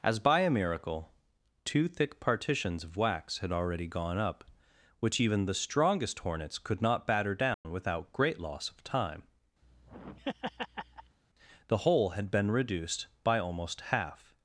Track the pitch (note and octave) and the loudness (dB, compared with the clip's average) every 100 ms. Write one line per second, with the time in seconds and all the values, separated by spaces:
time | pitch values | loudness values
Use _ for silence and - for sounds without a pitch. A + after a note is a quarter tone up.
0 | - A2 C#3 E3 F#3 A#2+ F2+ E2 - D#2+ | 2 2 4 4 4 4 2 0 -2 -6
1 | D#2+ _ _ _ _ _ - C#3+ E3+ - | -6 _ _ _ _ _ -2 0 0 0
2 | D3 - - A#2 - C#3 F#2+ E2+ D#2+ F2 | -2 0 0 0 0 -2 -2 -4 -6 0
3 | A2 E2 - - F#2 F2 F2 E2+ E2+ F2 | 0 0 -6 -6 -2 0 0 -2 -4 -4
4 | E2+ F2+ G#2 - - - _ _ _ _ | -2 0 0 -2 -16 -20 _ _ _ _
5 | A2+ - A#2 G#2 G2 F#2+ - C#3+ E3+ G3 | 0 2 4 4 2 0 -2 2 2 2
6 | A2+ - F2+ D#2+ D2+ - - G#2 A2 A#2+ | -2 -4 -4 -4 -6 -10 -4 0 2 2
7 | - G#2+ G2+ G2 C3 A#2 D#2+ F2+ F#2+ E2+ | 2 0 0 0 0 -2 -4 -4 -2 -4
8 | E2 - D3 - E2 C#2+ - - - C3 | -6 -2 0 0 -8 -6 -10 -12 -4 -2
9 | F2+ D#2 - _ _ _ _ - - - | -2 -6 -16 _ _ _ _ -20 -20 -16
10 | - - C#4 - C4 - A#3 - - - | -16 -10 -8 -8 -10 -10 -12 -10 -14 -20
11 | - _ _ _ - - - G#2+ E3 E3 | -20 _ _ _ -20 -20 -2 2 4 4
12 | G2 F#2 G2+ G#2 G2+ A#2 B2 F2+ E2 - | 2 0 0 2 2 2 0 -2 -2 -6
13 | - _ A2+ A2+ F2+ F2 E2+ - - B2 | -8 _ 2 2 0 -4 -6 -8 -2 -2
14 | D#2+ - - _ | -2 -10 -20 _